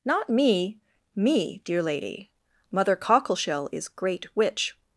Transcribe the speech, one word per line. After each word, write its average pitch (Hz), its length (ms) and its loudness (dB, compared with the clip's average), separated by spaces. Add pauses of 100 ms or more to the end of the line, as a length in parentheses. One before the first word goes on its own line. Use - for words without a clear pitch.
"Not 339 260 -2
me 220 500 2 (360)
me, 202 480 0
dear 175 200 -2
lady. 151 480 -6 (400)
Mother 190 240 2
Cockleshell 180 760 0
is 156 160 -8
great - 480 -6
witch." - 420 -2 (180)